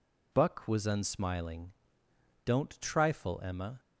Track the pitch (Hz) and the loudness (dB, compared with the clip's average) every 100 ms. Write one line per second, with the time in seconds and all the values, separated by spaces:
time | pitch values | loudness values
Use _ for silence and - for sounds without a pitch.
0 | _ _ _ - 170 - - 110 104 104 | _ _ _ 4 4 2 -2 0 2 0
1 | 98 - 92 90 82 82 90 - _ _ | -2 -2 -2 -2 -4 -8 -12 -18 _ _
2 | _ _ _ _ - 123 156 - - 160 | _ _ _ _ 0 0 0 -8 -2 2
3 | 156 - 95 90 92 90 98 127 _ _ | 2 2 -4 -4 -4 -4 -6 -8 _ _